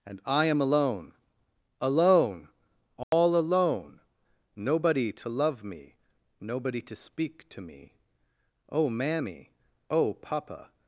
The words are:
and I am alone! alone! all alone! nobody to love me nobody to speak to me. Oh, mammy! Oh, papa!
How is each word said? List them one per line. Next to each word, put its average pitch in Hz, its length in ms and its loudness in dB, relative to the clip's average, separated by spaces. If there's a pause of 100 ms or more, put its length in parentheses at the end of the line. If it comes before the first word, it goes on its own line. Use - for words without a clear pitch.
and 101 200 -12
I 143 200 2
am 156 140 2
alone! 135 540 2 (680)
alone! 135 680 4 (500)
all 170 380 2
alone! 160 640 0 (560)
nobody 139 580 0
to - 160 -10
love 127 340 -2
me 80 320 -12 (460)
nobody 123 400 -4
to 113 140 -14
speak - 540 -10
to - 120 -14
me. 71 340 -16 (760)
Oh, 151 200 0
mammy! 120 640 -4 (400)
Oh, 143 220 2
papa! - 560 -10 (180)